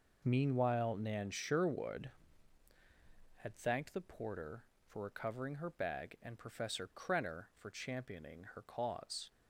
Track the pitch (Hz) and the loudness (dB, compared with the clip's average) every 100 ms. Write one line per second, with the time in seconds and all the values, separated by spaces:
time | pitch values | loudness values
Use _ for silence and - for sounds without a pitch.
0 | _ _ 127 123 139 127 123 120 117 104 | _ _ 4 6 6 6 6 6 4 2
1 | 110 107 101 - - 151 180 127 58 53 | 2 2 0 -2 2 4 4 2 0 -2
2 | 131 - - - - - - - - - | -8 -12 -20 -20 -20 -20 -20 -20 -20 -20
3 | - - - - - - - 123 151 190 | -20 -18 -18 -12 -12 -2 2 2 0 -6
4 | 180 - 110 92 78 117 - _ _ 107 | -8 -6 -4 -2 -4 -8 -12 _ _ -6
5 | 101 - 113 117 131 143 170 - 90 71 | -6 -2 -4 -2 -4 -4 -6 -2 -2 0
6 | 80 - 120 117 127 - 113 - 92 - | -6 -10 -10 -8 -10 -4 -2 -2 -6 -6
7 | - 175 101 82 98 - 104 - - 127 | 0 2 2 -4 -10 -14 -12 -8 -4 -4
8 | 127 90 73 80 95 - - - 120 92 | -4 -10 -10 -12 -12 -12 -8 -2 -2 -2
9 | - - - _ | -6 -8 -8 _